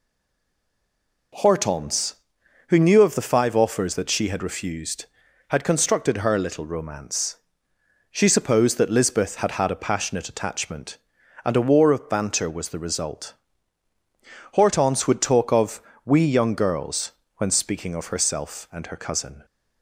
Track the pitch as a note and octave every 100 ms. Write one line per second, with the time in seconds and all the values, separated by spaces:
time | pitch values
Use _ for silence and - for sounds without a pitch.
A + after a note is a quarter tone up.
0 | _ _ _ _ _ _ _ _ _ _
1 | _ _ _ - G#3 F#3+ - E2+ D2 -
2 | - - _ _ _ _ _ E3+ E3 G#3+
3 | G3 C3 - B2+ A#2+ A2 A2 - F#2 -
4 | F#2+ - G#2 F#2 F#2 - F#2 E2 D#2+ -
5 | - _ _ _ _ C#3+ - D#3+ - G#3+
6 | - G2+ A2 G#2 F2+ - D#2 E2 D#2 D2
7 | C2 - - - _ _ _ _ _ _
8 | _ - G#3 - - A2+ A#2+ - F#2+ A#2
9 | B2+ - G2 - G2+ - F#2+ F2 - G2+
10 | - F#2 - - - - - D#2 - -
11 | _ _ _ - B2 B2 B2 D3 D#3 C3
12 | - G#2 G#2 - F2 D#2+ - E2+ E2+ E2
13 | D#2 D2+ - _ _ _ _ _ _ _
14 | _ _ - - - - G#3 E3+ C3+ C3
15 | - B2 - B2 - A#2 G#2+ - _ _
16 | A#2 D3 D#3+ B2 A2+ G#2 G2+ D#2+ C#2 -
17 | - _ _ _ G2+ - - G2 F#2 E2+
18 | - F2+ - D2+ D2 - - E2+ E2 -
19 | - E2 C2+ C#2+ _ _ _ _